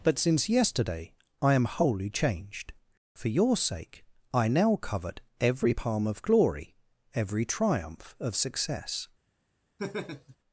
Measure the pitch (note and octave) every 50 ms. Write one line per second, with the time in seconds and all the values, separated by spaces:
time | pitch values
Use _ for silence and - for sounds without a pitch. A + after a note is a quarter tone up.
0 | - E3 C#3+ - - F3 D#3+ D3 - - A3+ B3+ A#3 - - C3+ G#2+ E2+ E2+ D#2+
1 | E2 - _ _ _ _ _ _ - C#3 C#3 B2+ B2 A2+ - - E3+ C#3+ A2 F#2+
2 | G2 G#2 - - - C3 G2 E2 G2 G2+ - - - - - _ _ _ _ _
3 | _ _ _ - - A#2 G#2+ D#3 G#3+ B3+ A#3+ - - - G2 E2 D#2+ _ - -
4 | - - _ _ _ _ - B2 A2+ A2 B2 D#3+ G3+ A3+ G#3+ - - - A2 F#2+
5 | E2 E2+ - - - _ _ _ A#2+ A#2+ B2+ C3+ - - - - - A#2+ A2 G#2+
6 | G#2+ G#2+ G#2 - - - A3+ A3+ F3 A2 D2+ D2 - - _ _ _ _ _ _
7 | _ _ _ B2 A2 F#2+ G#2 G#2+ A#2 - - - A3 G#3+ D#3+ G2+ E2 D#2+ E2 -
8 | - - - _ - A#2+ G2+ - - C#3 - - - - C#3 - - - - -
9 | - _ _ _ _ _ _ _ _ _ _ _ _ _ _ _ G3+ F#3+ - G#3
10 | - - D#3 - _ - C3 _ _ _